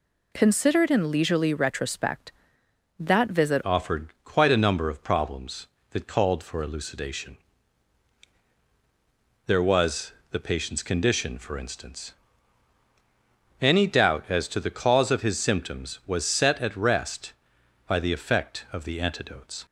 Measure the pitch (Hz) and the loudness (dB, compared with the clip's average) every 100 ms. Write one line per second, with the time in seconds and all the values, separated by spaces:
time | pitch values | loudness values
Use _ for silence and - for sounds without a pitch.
0 | _ _ _ - 214 - 285 330 330 262 | _ _ _ 2 4 4 2 4 4 2
1 | 156 151 160 170 160 147 135 - 127 - | 2 0 2 2 2 2 0 0 -6 -2
2 | - - - _ _ _ _ _ _ - | -4 -4 -14 _ _ _ _ _ _ -10
3 | 160 196 233 170 151 139 98 90 - 80 | 0 2 2 2 2 0 2 0 0 -4
4 | 78 _ - - 151 120 107 90 80 73 | -6 _ -2 4 6 6 4 2 -2 -4
5 | - 87 76 67 65 - - _ _ 101 | 0 0 0 -6 -12 -14 -16 _ _ -8
6 | - - 95 87 - 82 76 78 - 76 | -2 2 2 0 -4 -6 -6 -6 -10 -10
7 | 71 69 - 71 _ _ _ _ _ _ | -10 -10 -12 -20 _ _ _ _ _ _
8 | _ _ _ _ _ _ _ _ _ _ | _ _ _ _ _ _ _ _ _ _
9 | _ _ _ _ - 92 90 95 82 - | _ _ _ _ 0 2 4 4 4 -2
10 | - - _ - - 85 - 82 - 87 | -10 -18 _ -8 -4 -4 -4 -8 -2 0
11 | 117 - - 62 - 71 67 - 64 65 | 0 0 -6 -10 -10 -10 -10 -14 -16 -16
12 | - _ _ _ _ _ _ _ _ _ | -18 _ _ _ _ _ _ _ _ _
13 | _ _ _ _ _ _ 131 180 202 131 | _ _ _ _ _ _ 4 4 4 4
14 | 98 78 - 90 78 104 87 - 123 127 | 4 2 0 -2 -2 -4 -6 -2 2 4
15 | 123 123 113 90 - 95 - 67 65 - | 4 0 0 -2 0 -2 -4 -10 -12 -14
16 | - 87 - - 139 147 120 95 113 101 | -4 -4 -2 0 0 0 -4 -2 0 0
17 | - - - _ _ _ _ _ _ 90 | -2 -12 -14 _ _ _ _ _ _ -2
18 | 85 82 - 110 - - - 90 78 82 | 0 -4 0 -2 -2 -16 -12 -12 -8 -4
19 | 87 - - 82 - - - | -4 -4 -14 -16 -16 -16 -16